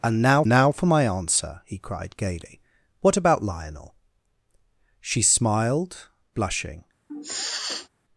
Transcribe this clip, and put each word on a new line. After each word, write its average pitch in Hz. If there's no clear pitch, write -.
"And 113
now 139
now 139
for -
my 156
answer," 85
he 98
cried, 90
gaily. 90
"What 190
about 165
Lionel?" 80
she -
smiled, 117
blushing. 80